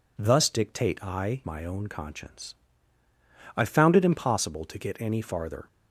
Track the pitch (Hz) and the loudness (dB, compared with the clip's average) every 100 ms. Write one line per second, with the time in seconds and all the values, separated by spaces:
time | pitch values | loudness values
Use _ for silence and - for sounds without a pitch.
0 | _ - 104 139 - 117 107 - 113 78 | _ -4 4 4 4 0 -2 0 -2 -2
1 | 98 92 98 131 95 78 82 95 104 - | -6 -4 -4 -4 -6 -8 -6 -6 -6 -8
2 | 76 76 - - - - _ _ _ _ | -10 -12 -16 -16 -18 -18 _ _ _ _
3 | _ _ _ - - - 117 - 160 190 | _ _ _ -20 -10 -2 2 6 6 6
4 | 180 170 135 110 - 78 80 101 101 - | 4 2 0 0 -2 -6 -10 -8 -8 -4
5 | 113 110 107 87 82 - - _ _ | -2 -2 -2 -6 -6 -8 -14 _ _